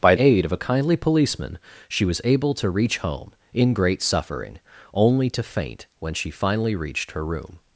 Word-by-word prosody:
By 90 - +8
aid 125 -9 +6
of - - -4
a 90 - -1
kindly 140 - +1
policeman 155 -5 0 0.3
she - - 0
was 85 -2 -1
able 140 +3 +3
to 100 - -1
reach 105 +5 0
home, - - -7 0.2
in 125 +1 +3
great 95 -3 +1
suffering, - - -2 0.3
only 125 +6 +4
to 120 -1 -3
faint - - -7
when 80 0 -6
she - - -3
finally 110 +2 -1
reached 75 -7 -5
her 80 - -5
room. 85 +2 -8
110 Hz, 185 wpm, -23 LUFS, 90-130 Hz, 0.3 s, By